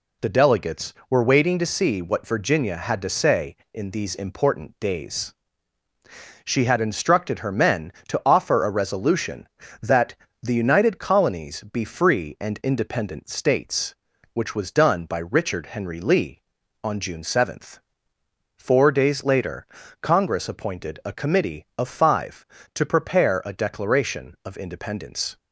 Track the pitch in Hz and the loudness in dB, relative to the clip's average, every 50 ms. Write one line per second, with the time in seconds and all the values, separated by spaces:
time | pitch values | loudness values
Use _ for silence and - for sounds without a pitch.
0 | _ _ _ _ - 110 92 123 143 147 120 95 - 82 78 - - - _ - | _ _ _ _ -6 0 4 6 6 6 6 4 2 -4 -6 -6 -10 -12 _ -18
1 | _ _ 131 127 117 117 135 147 151 175 180 175 170 165 - - 202 156 107 92 | _ _ 2 2 6 6 6 6 6 4 0 0 -2 -4 -2 0 0 0 0 -2
2 | 87 87 104 - - - 113 110 90 - 147 160 131 101 85 82 87 113 113 101 | -2 -2 -4 -4 -2 -4 -4 -4 0 0 0 2 2 -2 -4 -6 -4 -4 -4 -2
3 | 95 92 - - - 156 120 90 78 - - _ _ _ - 113 104 98 98 110 | -2 -6 -4 2 2 2 2 2 0 -6 -10 _ _ _ -12 -10 -8 -6 -6 -6
4 | 104 98 - - 101 95 98 - - 143 - - 76 - _ _ - 101 92 80 | -6 -6 -6 -8 -8 -10 -4 0 0 0 0 0 -10 -16 _ _ -4 -4 -4 -4
5 | 65 50 - - - - _ _ _ _ _ _ _ _ _ _ _ _ _ _ | -8 -8 -8 -8 -10 -10 _ _ _ _ _ _ _ _ _ _ _ _ _ _
6 | _ - - - - - - _ _ - - 135 123 120 127 113 110 110 101 - | _ -20 -20 -20 -20 -20 -20 _ _ -4 0 0 4 2 2 2 2 -2 -4 -4
7 | - - 170 180 175 - 127 - - 107 95 107 160 180 110 85 78 78 _ - | 2 4 4 4 2 -4 -6 -6 -4 -6 0 2 2 2 2 0 -4 -12 _ -18
8 | _ - - - - 135 151 185 - - 139 110 80 104 98 104 98 - 101 95 | _ -6 -6 -2 4 4 4 4 4 2 2 2 2 2 0 0 -2 -2 -4 -2
9 | 101 143 185 - - - 71 57 - _ _ _ - - - - - 110 131 123 | 0 0 0 0 -2 -8 -8 -12 -14 _ _ _ -20 -20 -16 -12 0 2 4 4
10 | 120 - - _ _ _ _ _ - 123 120 117 117 123 143 190 214 233 190 _ | 4 0 -4 _ _ _ _ _ -4 -2 0 2 2 4 4 4 4 2 0 _
11 | - - 190 208 180 131 92 85 78 73 76 - - 104 - 120 110 - - - | -2 2 4 4 4 2 0 -4 -8 -10 -12 -14 -16 -8 -6 -6 -6 -6 -2 2
12 | 175 185 143 95 80 73 - _ 98 107 104 - - 131 139 113 107 - - 123 | 2 4 4 2 -2 -8 -8 _ -6 -6 -6 -4 -2 -2 0 0 -2 -4 -4 -6
13 | 107 98 78 71 _ - - - - 151 131 82 - _ - - - - - _ | -4 -6 -8 -12 _ -10 -12 -2 0 0 0 0 -2 _ -6 -6 -6 -6 -10 _
14 | _ _ _ _ _ _ _ 117 113 - - 107 95 87 _ 147 156 147 98 85 | _ _ _ _ _ _ _ -4 -4 -2 -4 -6 -6 0 _ 4 4 4 4 0
15 | 85 - 85 85 85 87 110 156 165 - - 87 82 - - 113 98 87 82 85 | -4 -6 -6 -6 -4 0 0 0 0 0 -6 -6 -8 -8 -8 -8 -8 -6 -8 -6
16 | 87 120 180 175 92 67 64 _ _ _ _ _ _ _ _ _ - 110 104 104 | 0 2 2 2 2 -4 -10 _ _ _ _ _ _ _ _ _ -6 -6 -4 -4
17 | - 95 85 80 82 - - 120 123 98 - - - - - - _ _ _ _ | -6 -8 -10 -10 -10 -2 2 2 2 2 -2 -14 -18 -20 -20 -20 _ _ _ _
18 | _ _ _ _ _ _ _ _ _ _ _ _ _ - 127 131 139 151 135 135 | _ _ _ _ _ _ _ _ _ _ _ _ _ 2 4 6 6 6 4 4
19 | 131 143 143 139 - 135 135 131 113 82 69 65 - _ - - - - - _ | 2 2 0 -2 0 2 2 2 0 -2 -8 -10 -14 _ -20 -20 -20 -20 -18 _
20 | - - 165 190 202 147 101 87 - - 101 - - 104 92 87 - 78 76 - | 0 2 2 2 2 0 -2 -4 -4 -8 -10 -6 -8 -8 -8 -6 -8 -10 -10 -8
21 | _ 101 - - - 147 165 196 135 92 78 73 - _ _ - 127 - - - | _ -10 -8 -6 -4 0 0 0 0 -2 -8 -10 -16 _ _ -6 -6 -6 0 2
22 | 160 156 131 87 65 - - - _ _ _ - - _ _ - 147 - - 160 | 2 2 2 0 -4 -8 -14 -20 _ _ _ -20 -20 _ _ -6 -2 0 0 -2
23 | 160 - - 185 156 113 95 92 - 101 101 - 107 101 - - 104 101 123 143 | 0 2 2 2 4 4 2 0 -4 -6 -6 -4 -6 -6 -4 -6 -2 0 0 0
24 | 123 - - 85 64 67 80 _ _ 98 - 82 95 87 87 87 - 110 107 98 | 0 -2 -8 -8 -12 -14 -20 _ _ -14 -12 -10 -10 -10 -10 -8 -8 -8 -6 -6
25 | 69 65 - - - - - _ _ _ | -8 -10 -8 -8 -8 -8 -8 _ _ _